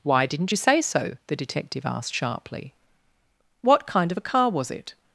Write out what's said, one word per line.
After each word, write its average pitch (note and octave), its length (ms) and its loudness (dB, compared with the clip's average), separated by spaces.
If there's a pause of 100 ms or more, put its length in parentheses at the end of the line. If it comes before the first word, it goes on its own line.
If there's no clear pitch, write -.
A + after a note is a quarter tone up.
"Why C3 220 4
didn't F3 300 -2
you G#3+ 40 0
say C#4 260 4
so?" - 440 -2
the D3 100 -4
detective C3+ 480 -6
asked B2 300 -4
sharply. - 600 -6 (880)
"What C4 260 4
kind F3 240 2
of F3 80 -4
a - 40 -6
car B3 280 2
was C#3+ 200 -2
it?" - 240 -10 (200)